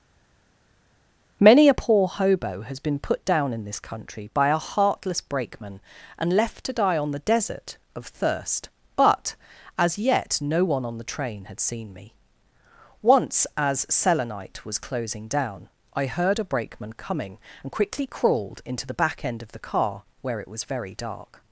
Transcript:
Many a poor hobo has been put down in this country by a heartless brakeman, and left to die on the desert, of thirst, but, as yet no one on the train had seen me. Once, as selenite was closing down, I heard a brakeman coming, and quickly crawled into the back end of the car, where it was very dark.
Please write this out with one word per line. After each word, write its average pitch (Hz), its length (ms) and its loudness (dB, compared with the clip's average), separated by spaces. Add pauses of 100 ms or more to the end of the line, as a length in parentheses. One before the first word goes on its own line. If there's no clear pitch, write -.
(1400)
Many 269 280 12
a 262 40 4
poor 208 360 4
hobo 117 560 0
has 131 160 -10
been 143 180 -2
put - 260 -2
down 147 300 2
in 113 100 -6
this 104 160 -10
country 110 540 -12
by 139 160 4
a 156 80 4
heartless 190 640 0
brakeman, 104 600 -6 (360)
and 170 160 0
left 214 300 0
to 254 100 -6
die 190 240 0
on 147 140 -2
the 143 80 -4
desert, - 580 -2 (180)
of 120 120 -10
thirst, - 640 -4 (260)
but, - 400 2 (420)
as 175 220 0
yet 214 420 0
no 160 240 2
one 139 180 -2
on 117 140 -6
the 113 140 -10
train 107 380 -6
had 101 100 -12
seen 113 340 -6
me. 101 200 -18 (920)
Once, 226 440 4 (100)
as 139 320 0
selenite 120 760 0
was 107 140 -6
closing 113 480 -6
down, 107 400 -4 (260)
I 139 120 -2
heard 180 340 0
a 214 60 -4
brakeman 113 480 -6
coming, 110 440 -6 (260)
and 139 100 -8
quickly 214 320 -2
crawled 127 640 0
into 127 180 -6
the 131 100 -8
back 160 300 -2
end 117 160 -4
of 113 120 -12
the - 120 -14
car, 104 380 -2 (180)
where 120 180 -4
it - 100 -10
was 110 160 -10
very 110 280 -6
dark. 101 480 -10 (100)